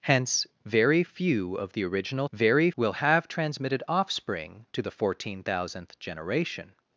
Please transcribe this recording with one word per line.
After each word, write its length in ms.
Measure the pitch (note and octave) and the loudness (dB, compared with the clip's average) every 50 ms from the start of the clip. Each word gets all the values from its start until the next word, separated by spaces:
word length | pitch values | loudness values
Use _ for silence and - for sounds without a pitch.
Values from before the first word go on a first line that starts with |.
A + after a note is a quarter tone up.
| - | 4
Hence 420 | - C#3 B2+ B2+ - - - - - _ _ _ | 4 2 2 2 0 -2 -2 -2 -4 _ _ _
very 380 | G#2+ G#2+ A2 A2+ C3+ D#3 E3+ F3 | 0 4 4 6 6 4 4 2
few 500 | - _ - F3+ F3+ C3+ G#2 F#2 F2+ F#2 | 0 _ -2 0 0 0 0 0 -2 -4
of 200 | - G2+ F#2+ - | -6 -6 -6 -4
the 100 | A2 G2 | -4 -2
original 440 | F2 F#2 G2 F#2+ - C3 C3 C#3 C#3+ | 0 -2 -2 -2 -2 -4 -4 -4 -4
very 380 | - G#2 A2+ A2 B2 D3 E3 F3 - | 0 2 4 6 6 6 4 2 2
will 160 | - A#2 G#2+ F#2+ | 2 0 0 0
have 340 | - D3 D3 D#3 E3+ E3 - | 0 2 4 4 4 2 -2
transmitted 540 | - F3 D#3+ D3+ C#3+ - C3+ C3+ C3+ B2 - - | -4 -2 -2 -2 -2 -4 -2 -2 -2 -2 -2 0
offspring 760 | D#3+ F#3 F#3+ - - - _ - G2 E2 D#2 E2 F2+ G#2 A2+ _ - | 0 0 0 0 -4 -8 _ -4 -4 -4 -6 -8 -14 -18 -20 _ -6
to 80 | - | -4
the 80 | G#2 G2+ | -4 -4
fourteen 520 | - - A2 G2 F#2 _ - A2 G2 F#2+ | -4 0 0 0 0 _ -6 -8 -8 -6
thousandth 560 | F2+ A2 G2 F2+ F2+ E2+ - F#2 F2 _ - _ | -4 -2 -2 -2 -2 -4 -6 -12 -14 _ -18 _
generation. 760 | - F#2+ E2+ D#2+ D#2+ F2 A2 D#3 E3+ - - - F2 F#2+ F#2+ _ _ _ _ | -12 -10 -10 -8 -6 -2 -2 -2 -2 -2 -6 -12 -14 -16 _ _ _ _ _